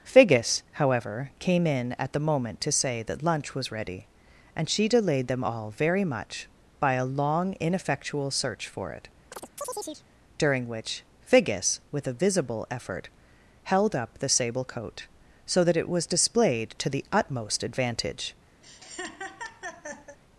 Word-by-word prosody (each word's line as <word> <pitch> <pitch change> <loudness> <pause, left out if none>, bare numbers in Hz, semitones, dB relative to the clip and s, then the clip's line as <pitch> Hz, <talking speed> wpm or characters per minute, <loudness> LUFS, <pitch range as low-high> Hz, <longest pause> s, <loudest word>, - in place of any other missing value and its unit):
Figgis, 245 - +7
however, 130 -3 -1
came 175 -2 +2
in 125 -4 -1
at 135 +1 -5
the 145 - 0
moment 145 -7 -1
to 150 - -1
say 125 -4 +2
that 110 - -7
lunch 165 -1 -1
was 135 -3 -4
ready, 100 -4 -8 0.5
and 160 -2 -3
she 210 +5 +3
delayed 170 - +3
them 130 -1 -2
all 110 -2 -5
very 170 - +1
much 140 - -6 0.3
by 130 - +3
a 130 0 0
long, 150 +8 0
ineffectual 145 -5 -2
search 135 - -2
for - - -9
it, - - -15 1.3
during 135 -6 +2
which 115 -1 -7 0.2
Figgis, 255 0 +4
with 145 -2 -5
a 130 - -2
visible 130 - 0
effort, 125 -1 -8 0.5
held 200 +3 +2
up 115 - -5
the 135 - -3
sable 130 +1 +3
coat, - - -11 0.4
so 180 - +4
that 175 -1 +3
it - - 0
was 175 -2 0
displayed 175 - +3
to 155 - -1
the 140 -1 -4
utmost 135 - 0
advantage. 120 +1 -3
140 Hz, 140 wpm, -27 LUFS, 125-170 Hz, 1.3 s, Figgis